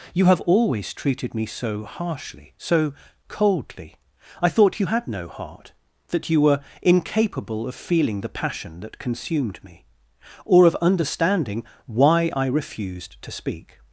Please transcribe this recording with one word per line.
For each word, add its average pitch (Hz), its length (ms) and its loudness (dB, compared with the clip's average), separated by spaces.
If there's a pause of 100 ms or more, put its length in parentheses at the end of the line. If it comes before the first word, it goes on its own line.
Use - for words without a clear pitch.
(120)
You 185 120 2
have 190 160 6
always 175 520 0
treated 131 420 -4
me 110 100 -2
so 107 380 -6
harshly, 135 720 -10
so 156 360 0 (340)
coldly, 170 720 -4 (440)
I 175 80 2
thought 202 300 4
you 190 80 0
had 208 220 -2
no 92 200 -6
heart, - 460 -14 (360)
that 170 200 -2
you 160 120 4
were 143 200 4 (200)
incapable 156 880 0
of 127 80 -8
feeling 131 460 -2
the 104 80 -6
passion 87 520 -8
that - 180 -14
consumed 123 640 -4
me, 87 220 -20 (600)
or 180 200 8
of 165 160 6
understanding 165 840 0 (220)
why 156 500 4
I 135 120 -2
refused 107 760 -6
to - 80 -12
speak. - 480 -10 (140)